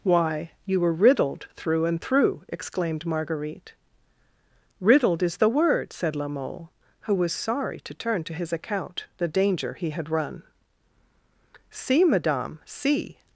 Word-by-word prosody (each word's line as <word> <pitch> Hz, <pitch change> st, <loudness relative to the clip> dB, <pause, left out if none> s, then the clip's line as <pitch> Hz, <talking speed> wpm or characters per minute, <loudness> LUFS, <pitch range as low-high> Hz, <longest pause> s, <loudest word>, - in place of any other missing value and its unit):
"Why, 165 Hz, -3 st, +2 dB
you 190 Hz, -2 st, +1 dB
were 170 Hz, -1 st, +2 dB
riddled 200 Hz, -, +4 dB
through 160 Hz, 0 st, 0 dB
and 165 Hz, 0 st, -1 dB
through!" 275 Hz, +1 st, +2 dB
exclaimed 165 Hz, -3 st, -4 dB
Marguerite. 155 Hz, -, -4 dB, 1.1 s
"Riddled 215 Hz, -, +5 dB
is 175 Hz, -1 st, 0 dB
the 215 Hz, -, +5 dB
word!" 295 Hz, +6 st, +2 dB
said 160 Hz, -3 st, -2 dB
La 145 Hz, 0 st, -3 dB
Mole, 145 Hz, +4 st, -8 dB, 0.3 s
who 210 Hz, -, 0 dB
was 175 Hz, -3 st, +1 dB
sorry 235 Hz, +8 st, -3 dB
to -, -, -11 dB
turn 225 Hz, -7 st, -2 dB
to 165 Hz, -, -8 dB
his 170 Hz, 0 st, -5 dB
account 180 Hz, +2 st, -4 dB
the 175 Hz, -, +1 dB
danger 190 Hz, +2 st, 0 dB
he 165 Hz, -3 st, -4 dB
had 160 Hz, -1 st, -6 dB
run. 160 Hz, -1 st, -3 dB, 1.3 s
"See, 275 Hz, +7 st, +2 dB
madame, 355 Hz, -, +1 dB
see!" 290 Hz, +1 st, -2 dB
175 Hz, 145 wpm, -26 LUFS, 160-215 Hz, 1.3 s, Riddled